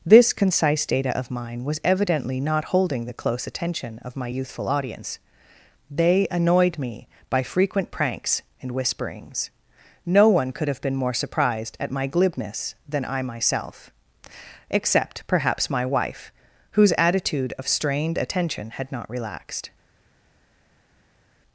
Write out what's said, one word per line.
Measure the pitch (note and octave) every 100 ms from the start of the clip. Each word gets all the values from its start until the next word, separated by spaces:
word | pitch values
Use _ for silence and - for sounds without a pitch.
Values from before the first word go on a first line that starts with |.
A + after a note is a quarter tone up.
This | E3 A3 A#3
concise | - G3 - D#3 D3 -
data | C3 C3
of | - B2+
mine | A#2+ A#2 A#2+
was | C3 D3+
evidently | E3+ F#3 G3 D#3 B2 C3
not | D3 D#3
holding | - F#3 F#3 B2+
the | A#2
close | - B2+ A#2+
attention | - - E3+ E3 A#2+ A2
of | B2
my | C3+ B2
youthful | B2+ C3 - G#2
audience. | C#3+ C3+ E2+ G#2+ - _ _ _ - _ _ _
They | C#3+ E3+ F#3 G3
annoyed | F3 E3+ F3+ F3+ D#3+
me | B2+ A2 - _ _
by | C3
frequent | C3 F3+ F#3+ G3+ -
pranks | - C#3+ G2 - - _ _
and | B2+
whisperings. | B2 B2 - A2 G2 - - - _ _ _ - _ -
No | F#3+ A3
one | F3+ B2+
could | - C#3+
have | C3+
been | C#3 C3+
more | B2+
surprised | A#2+ C3+ - C3+ A2 A2+ -
at | C3+
my | C3+ C3+
glibness | E3+ F#3 C3+ G2+ - - - -
than | C#3+
I | - C3
myself, | C3 A#2 - B2 B1+ - - _ _ _ - - - - _
except | - - D3 A#2+ - -
perhaps | E3+ C3 - -
my | C3+
wife, | B2+ C3+ D#2+ - - _ _ _ _
whose | - G#3 -
attitude | E3+ F#3 - D3 B2+ -
of | -
strained | - D3 C#3 D#3+ E3
attention | - F#3 E3+ - A2
had | - C3
not | B2 -
relaxed. | B2 A2+ F2+ - - - _ _ _ _ _ _ _ _ _ _ _ _ _ _ _ _ _ _